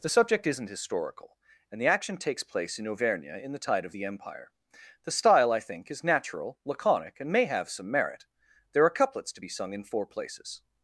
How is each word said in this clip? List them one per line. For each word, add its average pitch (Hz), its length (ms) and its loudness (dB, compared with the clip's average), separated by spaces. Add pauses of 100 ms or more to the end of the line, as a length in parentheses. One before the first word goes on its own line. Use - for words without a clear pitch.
The 160 80 -2
subject 214 380 4
isn't 123 240 -2
historical, - 680 -6 (340)
and 107 100 -10
the 127 80 2
action 196 280 0
takes - 260 -4
place - 380 -6
in 107 80 -6
Auvergne 98 560 -2
in 135 80 -10
the 143 60 -8
tide 98 260 -2
of 87 100 -12
the 98 140 -8
Empire; 98 460 -12 (540)
the 160 60 -6
style, 147 400 8
I 113 80 2
think, 95 300 -10
is 143 140 -10
natural, 131 640 -2
laconic, 131 540 0
and 139 120 -6
may 233 140 2
have 110 220 -2
some 95 220 -10
merit. 113 380 -2 (460)
There 147 120 6
are 165 60 4
couplets - 420 0
to - 80 -18
be 95 80 -14
sung 95 260 -8
in 101 120 -8
four 104 200 -2
places. - 580 -12 (200)